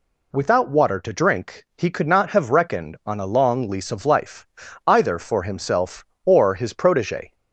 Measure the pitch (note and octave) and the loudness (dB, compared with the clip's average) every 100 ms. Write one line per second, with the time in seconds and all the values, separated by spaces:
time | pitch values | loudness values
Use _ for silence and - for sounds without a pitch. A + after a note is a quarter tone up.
0 | _ _ _ C#3 C#3 A#3+ B2+ D3 C3 F#2+ | _ _ _ -4 2 2 2 2 2 0
1 | - G2 F3+ G#2+ - - _ _ F3 - | -6 0 0 0 -8 -20 _ _ -4 -2
2 | D#3 F#3+ G3 G#3 A#2+ D3 E3+ F2+ D#2 - | 2 2 2 0 2 0 0 -6 -8 -12
3 | - G#2 F#2+ A#2 C3 B2 A2 G2 - G#2+ | -8 -6 -2 2 2 0 -4 -6 -8 -4
4 | C#3+ C#3 - - _ - - - - A3+ | 0 0 -2 -20 _ -20 -20 -6 2 2
5 | C3 E2+ - A2 F#2 F#2+ - F#2+ F#2 - | 2 -4 -2 -4 -4 -8 -2 -2 -2 -8
6 | _ _ - F3+ G2+ F#2+ A#2+ - F3+ D#3+ | _ _ 4 4 4 0 -6 0 2 2
7 | G2 - - _ _ | -2 -8 -12 _ _